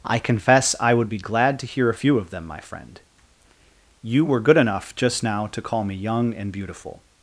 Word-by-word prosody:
"I 110 Hz, -, 0 dB
confess 125 Hz, +3 st, +3 dB
I 120 Hz, 0 st, +3 dB
would 115 Hz, -2 st, 0 dB
be 110 Hz, -1 st, -7 dB
glad 120 Hz, +8 st, 0 dB
to 130 Hz, -, -9 dB
hear 125 Hz, -1 st, 0 dB
a 115 Hz, 0 st, -5 dB
few 140 Hz, 0 st, +3 dB
of 95 Hz, -6 st, -6 dB
them, 85 Hz, -3 st, -11 dB
my 75 Hz, -1 st, -13 dB
friend. -, -, -18 dB, 1.0 s
You 130 Hz, +8 st, +1 dB
were 135 Hz, -6 st, 0 dB
good 155 Hz, +7 st, +6 dB
enough 110 Hz, -9 st, 0 dB
just 125 Hz, -1 st, -1 dB
now 105 Hz, -1 st, -3 dB
to -, -, -10 dB
call 115 Hz, -1 st, -4 dB
me 100 Hz, -1 st, -6 dB
young 115 Hz, +4 st, -3 dB
and 100 Hz, -2 st, -9 dB
beautiful. 95 Hz, -2 st, -13 dB
115 Hz, 215 wpm, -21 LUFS, 100-125 Hz, 1.0 s, good